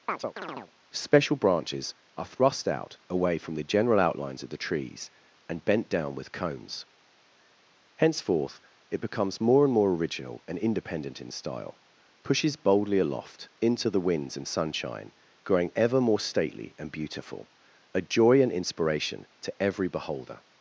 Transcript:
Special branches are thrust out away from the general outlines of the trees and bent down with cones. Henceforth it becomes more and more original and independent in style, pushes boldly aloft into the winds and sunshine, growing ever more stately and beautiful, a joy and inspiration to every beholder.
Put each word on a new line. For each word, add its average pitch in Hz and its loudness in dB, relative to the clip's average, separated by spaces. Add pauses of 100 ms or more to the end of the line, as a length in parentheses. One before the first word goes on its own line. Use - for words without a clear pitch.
(920)
Special 147 4
branches 78 0 (240)
are 85 -6
thrust - 2
out 64 -6 (100)
away 90 2
from 82 -8
the 76 -4
general 107 4
outlines 71 0
of 67 -12
the 73 -8
trees - -6 (380)
and 82 -8
bent 107 2
down 76 -2
with 65 -12
cones. 69 -8 (1120)
Henceforth 95 0 (300)
it 90 -4
becomes 101 -4
more 127 6
and 139 4
more 104 4
original 80 -4
and 87 -8
independent 82 -4
in 62 -14
style, 58 -10 (440)
pushes 143 0
boldly 101 4
aloft 73 -2 (140)
into 117 2
the 95 2
winds 80 0
and 69 -10
sunshine, 65 -6 (340)
growing 90 2
ever 120 4
more 110 4
stately 57 -4
and 76 -12
beautiful, - -10 (460)
a 95 0
joy 117 6
and 123 4
inspiration 80 -2 (140)
to - -8 (120)
every 95 0
beholder. 69 -8 (180)